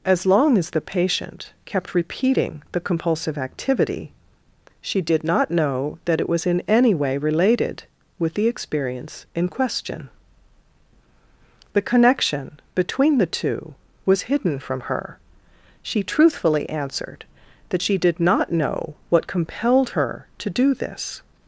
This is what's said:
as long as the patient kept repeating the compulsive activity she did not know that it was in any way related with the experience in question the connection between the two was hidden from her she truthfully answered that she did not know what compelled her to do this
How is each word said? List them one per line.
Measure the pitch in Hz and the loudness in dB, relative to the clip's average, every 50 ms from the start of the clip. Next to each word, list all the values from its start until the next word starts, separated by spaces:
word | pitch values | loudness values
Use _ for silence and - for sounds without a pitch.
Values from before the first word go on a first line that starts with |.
| _ | _
as | 190 190 175 - | 2 0 2 4
long | 190 190 220 285 311 254 | 4 4 4 4 4 4
as | 196 165 - | 2 2 0
the | - 160 | -4 -4
patient | - - - 185 175 185 - - - - - - - - _ _ _ | -4 -2 -2 -2 0 0 -2 -4 -6 -10 -14 -18 -20 -20 _ _ _
kept | - - 185 - - - | -4 -4 -4 -4 0 -2
repeating | 180 165 _ - - - 254 262 185 127 78 - 147 - _ | -2 -2 _ -6 -2 0 2 2 2 0 -2 -4 -10 -16 _
the | - 175 | -8 -6
compulsive | - - 180 165 - 170 165 156 - 165 143 | -2 -2 -4 -2 0 -2 -2 0 -2 -6 -4
activity | 147 131 127 - - - - 269 208 156 - 85 - - 147 _ _ _ _ _ _ _ _ _ _ _ _ _ _ | -4 -6 -6 -8 -6 -2 -2 2 2 2 0 0 -6 -8 -12 _ _ _ _ _ _ _ _ _ _ _ _ _ _
she | - - - 196 | -12 -4 -4 -4
did | 160 - 165 156 156 | 0 2 0 0 2
not | 160 170 220 285 - | 0 0 0 0 0
know | 170 170 156 143 135 127 135 151 156 - _ | 0 0 0 0 0 -2 -4 -4 -6 -6 _
that | 175 165 156 | -2 0 0
it | 165 | 0
was | - 170 165 - | 0 -2 0 0
in | 180 175 180 - | 0 0 0 0
any | - 214 240 262 240 190 | 2 2 4 4 4 2
way | 143 143 135 135 143 | 2 0 0 0 0
related | 143 156 151 160 180 208 240 226 131 - - - - _ _ _ _ _ _ | 0 0 0 2 2 2 2 2 0 -4 -4 -10 -16 _ _ _ _ _ _
with | _ 170 160 - | _ -4 -2 0
the | 208 214 | 0 0
experience | 226 233 - - _ - 147 139 127 127 123 127 156 - - - _ _ | 0 -2 -4 -8 _ -4 -4 -2 -4 -6 -6 -10 -12 -14 -18 -20 _ _
in | 165 175 | -2 -2
question | 180 - - 262 240 - - - - - 156 143 131 - _ _ _ _ _ _ _ _ _ _ _ _ _ _ _ _ _ _ _ _ _ _ _ _ _ _ _ _ _ - _ _ | -2 0 -2 -2 -2 -2 -6 -8 -8 -10 -10 -12 -16 -18 _ _ _ _ _ _ _ _ _ _ _ _ _ _ _ _ _ _ _ _ _ _ _ _ _ _ _ _ _ -20 _ _
the | 202 196 | -2 0
connection | - 247 247 240 240 269 - - - - 143 135 - 147 - _ _ _ | 2 4 6 6 6 4 2 -2 -4 -4 -4 -6 -10 -14 -18 _ _ _
between | - 180 - - - 277 311 302 254 | -2 -2 -2 0 2 2 4 4 4
the | 190 | 2
two | - - - - 143 117 - - - 143 _ _ _ _ _ _ | 0 -2 -4 -2 -2 -2 -2 -6 -12 -18 _ _ _ _ _ _
was | - 190 196 - | 0 0 0 2
hidden | - 269 277 - 175 143 | -2 -2 0 0 0 -2
from | 135 - - 131 131 | -2 -4 -6 -6 -6
her | - - 131 - - - - _ _ _ _ _ _ _ _ _ _ _ _ _ _ | -2 -4 -4 -4 -4 -8 -16 _ _ _ _ _ _ _ _ _ _ _ _ _ _
she | - - 214 190 | -4 -2 -2 -2
truthfully | - - - 311 330 - - - 165 156 151 - - | 0 4 6 6 6 4 4 0 2 2 2 -2 -2
answered | - 156 143 135 - - - - - - - _ _ _ - - - _ _ _ | -4 -4 -4 -4 -6 -8 -10 -10 -12 -18 -20 _ _ _ -20 -20 -20 _ _ _
that | - 175 | -4 -2
she | - - 202 | 0 0 0
did | 180 185 175 165 - | 4 2 2 2 4
not | 170 175 202 294 - - | 2 2 4 2 0 0
know | - 165 147 - - 50 - - 147 _ _ _ | 0 0 0 0 -2 -4 -6 -8 -12 _ _ _
what | 170 160 - | 0 0 0
compelled | - - 185 160 - - - - 233 254 269 262 247 | 0 -2 -2 -2 -2 -6 -2 2 4 4 4 4 2
her | - 175 139 117 123 131 - _ _ _ | 0 -2 -2 -2 -4 -10 -14 _ _ _
to | - 208 | -6 -4
do | 170 - 254 277 269 | 0 2 2 2 2
this | - - - - - - - - - - _ _ _ _ | 0 -4 -8 -8 -10 -12 -12 -12 -14 -18 _ _ _ _